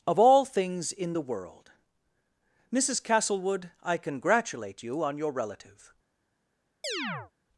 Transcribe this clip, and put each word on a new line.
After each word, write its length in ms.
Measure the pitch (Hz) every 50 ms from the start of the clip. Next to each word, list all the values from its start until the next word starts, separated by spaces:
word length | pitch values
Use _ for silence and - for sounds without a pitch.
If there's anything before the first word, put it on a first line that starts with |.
| _
Of 100 | - 170
all 280 | 180 220 254 269 277 262
things 460 | - - 208 185 185 180 180 160 -
in 220 | - - 180 170
the 100 | 170 170
world 500 | 143 127 117 95 90 82 - - _ - _ _ _ _ _ _ _ _ _ _ _ _ _ _ _ _ _ _ _ _
'Missus 300 | - 262 262 - 247 -
Castlewood!' 720 | - - 226 220 - - 208 190 180 190 196 190 180 175 _ _ -
I 140 | 175 175
congratulate 840 | 165 - 160 143 127 120 165 214 240 226 - - 120 107 98 98 -
you 220 | - 117 127 160 160
on 140 | 143 143
your 160 | 147 156 151 131
relative." 600 | 131 113 104 98 _ - - - _ - - _ _ _ _ _ _ _ _ _ _ _ _ _ _ _ _ _ _ - 554 440 349 277 220 175 135 104 - _ _ _ _ _